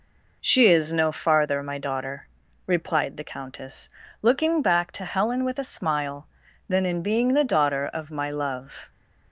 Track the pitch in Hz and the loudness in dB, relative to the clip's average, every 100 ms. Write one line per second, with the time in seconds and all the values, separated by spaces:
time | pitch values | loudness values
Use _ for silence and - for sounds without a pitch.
0 | _ _ _ _ - 262 226 165 151 165 | _ _ _ _ 0 4 6 6 2 0
1 | 160 151 165 156 147 143 143 143 139 135 | 0 0 2 2 2 -2 -4 -6 -4 -4
2 | 135 139 - _ _ _ - 170 - 156 | -6 -10 -14 _ _ _ -2 -2 0 0
3 | 139 147 - 139 131 - 131 - - - | 0 -6 -10 -8 -10 -10 -8 -6 -8 -12
4 | - - 220 269 311 330 214 175 175 - | -20 0 2 2 2 2 4 2 0 -8
5 | 170 196 220 254 254 254 262 - 170 147 | -4 0 0 0 -2 -2 -4 -2 0 0
6 | 143 143 - _ _ _ - 185 185 175 | -2 -6 -12 _ _ _ -2 0 0 -2
7 | 180 220 247 277 277 170 147 139 139 160 | 0 2 2 2 4 4 4 2 -2 -6
8 | 147 151 143 147 143 127 135 - - _ | -6 -4 -4 -2 -2 -4 -8 -16 -18 _
9 | _ _ _ | _ _ _